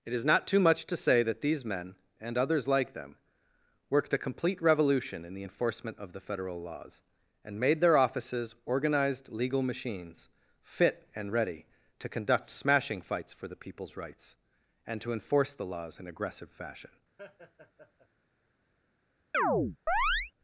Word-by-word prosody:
It 120 - -8
is 125 +1 -2
not 155 - +5
too 200 - +5
much 165 -3 +5
to 175 - -2
say 120 -5 +5
that 115 -1 -2
these 150 -1 0
men, 95 -4 -6 0.2
and 115 +2 -6
others 135 +1 +1
like 135 -2 +2
them, 70 0 -12 0.7
worked 145 +1 +1
a - - +5
complete 170 +8 -2
revolution 145 - +3
in 85 +3 -12
the 100 - -9
enforcement 115 +3 -4
of 100 -3 -12
the 95 - -11
Federal 95 -3 -6
laws, 85 -1 -12 0.4
and 105 0 -10
made 150 +6 +3
their 170 -3 +7
offices 125 -3 0
organized 140 0 +1
legal 125 +4 -1
machines 100 -10 -6 0.3
fit - - +1
and 105 -1 -7
ready 110 -9 -1 0.3
to - - -7
conduct - - 0
smashing - - +2
fights - - -6
for - - -11
the - - -13
people's - - -13
rights - - -12 0.5
and 115 -2 -6
to 120 - -4
enforce 140 +5 +1
the - - -7
laws 85 -3 -9
in 90 - -13
aggressive 85 -2 -7
fashion. - - -14
120 Hz, 150 wpm, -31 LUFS, 100-140 Hz, 0.7 s, their